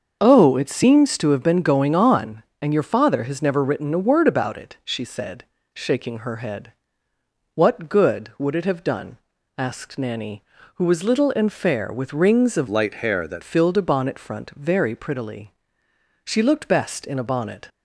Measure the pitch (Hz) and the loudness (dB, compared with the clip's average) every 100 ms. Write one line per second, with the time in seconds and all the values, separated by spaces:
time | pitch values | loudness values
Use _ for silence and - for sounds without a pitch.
0 | _ _ 214 269 151 131 143 - 233 294 | _ _ 6 8 8 4 -4 2 6 6
1 | 285 - 151 139 165 175 160 139 143 165 | 4 2 0 2 2 2 2 2 2 2
2 | 247 170 113 110 _ _ 147 151 143 226 | 4 2 -2 -14 _ _ -2 -2 0 0
3 | 294 127 117 139 147 135 135 143 147 165 | 0 0 -4 -2 -2 0 0 -2 -2 -2
4 | 202 302 294 208 107 - - - - - | 2 2 2 2 -4 -8 -16 -20 -12 -10
5 | 123 - 101 90 - _ _ - - 127 | -8 -8 -10 -12 -20 _ _ -12 -4 -4
6 | 123 117 117 113 117 104 - _ _ _ | -4 -10 -10 -10 -10 -10 -14 _ _ _
7 | _ _ _ _ _ - 180 247 151 208 | _ _ _ _ _ 2 2 2 -2 2
8 | 160 107 110 - 143 156 175 170 - 107 | 2 0 -10 -6 -4 -2 -4 -4 -4 -4
9 | - 120 _ _ _ - 131 - - - | -8 -18 _ _ _ -8 -6 -8 -14 -6
10 | 127 113 107 104 _ _ - - 175 170 | -6 -6 -8 -12 _ _ -20 -4 0 0
11 | 196 254 285 - 214 - 185 123 101 110 | 0 2 2 2 -2 0 -2 -2 -4 -8
12 | 135 143 185 233 247 170 127 107 107 - | -6 0 2 4 2 0 0 0 0 -2
13 | 117 95 80 87 - 165 170 190 170 139 | -2 -2 -4 -10 -2 2 2 0 0 0
14 | 131 - - 107 123 - 143 190 127 117 | -2 -6 -12 -12 -12 -10 -2 0 -2 -4
15 | - 127 107 107 104 _ _ _ _ _ | -8 -8 -8 -12 -18 _ _ _ _ _
16 | _ _ - 214 226 302 - 170 117 - | _ _ -4 0 2 0 0 -2 -2 -12
17 | - 135 120 127 104 101 - _ | -8 -8 -4 -4 -4 -12 -20 _